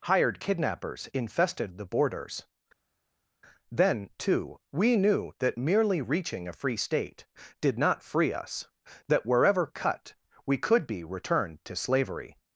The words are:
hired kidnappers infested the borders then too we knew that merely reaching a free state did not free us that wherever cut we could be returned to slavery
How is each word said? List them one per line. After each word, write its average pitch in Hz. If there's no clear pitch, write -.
hired 160
kidnappers 98
infested 120
the 101
borders 113
then 123
too 90
we 220
knew 175
that 127
merely 185
reaching 117
a 87
free 127
state -
did 127
not 156
free 147
us -
that 147
wherever 147
cut -
we 139
could 170
be 92
returned 90
to 95
slavery 92